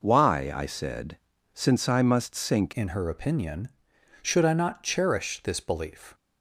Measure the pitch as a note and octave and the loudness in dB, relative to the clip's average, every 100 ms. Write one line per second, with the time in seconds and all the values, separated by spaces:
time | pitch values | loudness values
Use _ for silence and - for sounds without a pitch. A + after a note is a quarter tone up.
0 | G2+ B2+ D3 D2 C2+ C#2+ C#2+ - C#2 A#1 | 6 6 6 2 -2 -6 -6 -6 -6 -6
1 | - - _ _ _ - - B2 - B2 | -10 -14 _ _ _ -2 2 2 2 2
2 | B2 B2 - - - A#2 F2+ - G2 F#2+ | 4 2 0 -8 0 0 0 -2 -4 -2
3 | F2 - C3+ D#3+ E2 D#2+ A#2+ _ _ _ | -4 -4 -4 -2 -4 -6 -10 _ _ _
4 | _ - - F3 D#3+ D#3+ F3 - - - | _ -10 0 2 4 2 0 -4 -4 0
5 | F#3 A2 - - - E2+ - E2 D#2+ - | 2 0 -4 -8 -6 -6 -4 -4 -4 -10
6 | - - _ _ | -20 -20 _ _